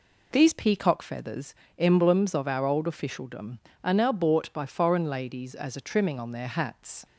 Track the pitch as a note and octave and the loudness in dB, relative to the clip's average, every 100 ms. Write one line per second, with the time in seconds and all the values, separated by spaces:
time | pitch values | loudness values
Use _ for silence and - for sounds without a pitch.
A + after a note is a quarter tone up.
0 | _ _ _ C4 D#4+ - G#3+ G3+ F#3 - | _ _ _ 4 4 4 0 4 2 2
1 | - C#3 A#2 A2 C#3+ - _ - F3 F3+ | -4 -10 -8 -8 -10 -18 _ 0 4 6
2 | F3 F3+ G3+ D3 C#3 C3 C#3 D3 D#3+ - | 6 4 2 -2 -2 -2 0 0 -2 -6
3 | C#3+ - C3 A#2+ G#2 B2 _ _ F#3 G3 | -8 -8 -12 -12 -12 -14 _ _ 0 2
4 | A#3+ G#3 E3 D#3 - D#3 C3+ - E3+ F3+ | 2 2 2 2 0 -10 -8 0 2 2
5 | D#3+ C3 B2+ B2+ B2+ C3 C#3+ C3+ - G#3+ | 0 -4 -8 -10 -12 -10 -10 -10 -4 0
6 | G3 C3 A#2 A#2+ B2 E3 B2+ - - - | 0 -2 -8 -8 -6 -4 -4 -8 -14 -14
7 | - | -14